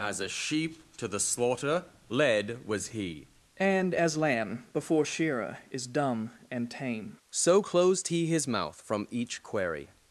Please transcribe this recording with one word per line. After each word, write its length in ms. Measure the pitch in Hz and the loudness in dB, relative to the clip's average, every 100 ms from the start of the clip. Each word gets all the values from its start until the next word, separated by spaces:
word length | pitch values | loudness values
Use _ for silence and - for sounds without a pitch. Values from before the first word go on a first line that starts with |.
As 180 | 104 90 | -4 -4
a 80 | 95 | -4
sheep 540 | - - 156 160 - - - | -4 -2 0 -2 -8 -20 -8
to 100 | 110 | -4
the 120 | 98 | -2
slaughter 680 | - - 120 123 143 170 180 - - | 0 2 2 2 0 -2 -4 -20 -4
led 560 | 120 147 107 104 117 | 2 4 4 2 -6
was 220 | 101 107 - | -2 -2 -2
He, 400 | 110 92 76 - _ _ | -4 -6 -6 -14 _ _
And, 380 | - 190 190 190 | 0 2 4 2
as 240 | 165 170 156 | 2 2 2
lamb 480 | 156 120 107 117 - | 2 2 -2 -6 -6
before 320 | 160 - 160 | -6 2 2
shearer 540 | 143 - 160 127 95 - - | 2 0 0 0 -4 -8 -12
is 160 | 135 123 | -10 -4
dumb 440 | 147 139 113 113 - - | 0 0 -2 -4 -10 -8
and 220 | 127 120 | -6 -6
tame. 460 | - 131 110 101 - _ | -6 -6 -6 -8 -16 _
So 300 | - - 190 | 0 6 6
closed 500 | 196 175 180 185 - | 4 4 4 2 0
He 180 | 170 165 | 0 2
His 200 | 160 135 | 0 2
mouth 320 | 110 80 - | -2 -2 -8
from 280 | - 107 - | -4 -2 -2
each 320 | 120 120 - | -4 -4 -8
query. 480 | - 107 90 76 71 _ _ | -4 -2 -2 -4 -8 _ _